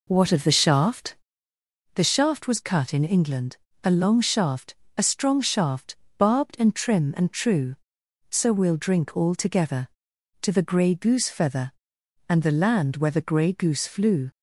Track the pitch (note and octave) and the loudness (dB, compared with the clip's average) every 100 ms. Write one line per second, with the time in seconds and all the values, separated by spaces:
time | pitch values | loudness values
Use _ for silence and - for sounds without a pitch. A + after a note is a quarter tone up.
0 | _ F#3 F#3 D#3 D#3 D3 - C#3 F3 - | _ 0 2 2 2 2 4 4 2 -2
1 | - - _ _ _ _ _ _ _ - | -14 -18 _ _ _ _ _ _ _ -2
2 | E3+ - D4 D4 - A#3 - E3+ C3 C#3+ | 0 2 0 -2 -4 -6 -2 -2 0 -2
3 | D#3 F#3+ D3 C3 B2+ - _ _ F#3+ F3 | 2 0 0 -2 -6 -10 _ _ 0 2
4 | F#3 A#3 A3 - E3 C3 - - - - | 2 2 0 0 -2 -4 -10 -20 -12 -4
5 | - - C4+ C#4 B3 - D3+ C3 - - | -4 0 0 0 0 0 -2 -2 -10 -20
6 | - _ G3+ B3+ D4 - A3 - - G3 | -20 _ 2 2 -2 2 0 2 0 0
7 | C#3+ - F3+ - A#3+ F3 B2+ C3+ _ _ | 0 0 -2 -2 0 0 -2 -8 _ _
8 | _ _ _ - A#3+ G3 F3+ D#3+ - F#3 | _ _ _ -2 0 2 2 0 0 0
9 | D3 - E3+ F3+ F#3+ F#3+ D#3+ C3 C3 _ | 0 -2 -2 -2 -2 -2 -2 -4 -8 _
10 | _ _ _ _ - F#3+ E3+ F3+ F3+ F3 | _ _ _ _ -2 0 0 2 2 2
11 | A3 B3 - - D#3 C3 C3 _ _ _ | 0 0 -2 -2 -2 -2 -6 _ _ _
12 | _ _ - E3+ D#3 D3 G3+ A#3 C#3 C#3 | _ _ 0 2 2 2 2 0 -2 -2
13 | D3+ D3+ - D#3 E3 F#3 F3 C#3+ - - | -2 -2 -2 0 0 0 -2 -2 -6 -2
14 | A3 F3 C3 _ | 0 0 -4 _